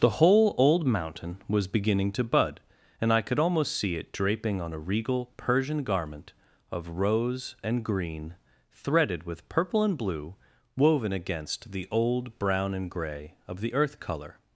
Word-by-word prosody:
The 115 -3 +5
whole 205 +5 +7
old 150 +4 +5
mountain 85 -3 -3
was 100 -2 +1
beginning 100 -1 +1
to 125 - 0
bud 115 - +2 0.4
and 115 0 +3
I 115 - +5
could 100 - -3
almost 155 -2 +2
see 90 -5 -1
it - - -9
draping 105 0 -1
on 85 -2 -6
a 80 - -6
regal 110 +9 -1
Persian 135 +4 0
garment 80 - -4 0.4
of 85 -1 -6
rose 110 +9 -1
and 115 +2 -2
green 85 -6 -4 0.4
threaded 85 - +1
with 85 -1 -9
purple 180 +6 +1
and 205 -3 +2
blue 85 - -5 0.4
woven 135 -7 +4
against 90 +4 -5
the 95 -2 -6
old 120 +1 0
brown 95 0 0
and 95 -1 -4
gray 80 -1 -7
of 90 +2 -9
the 115 +2 -3
earth 150 0 +1
color. - - -8
105 Hz, 165 wpm, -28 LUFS, 90-125 Hz, 0.4 s, whole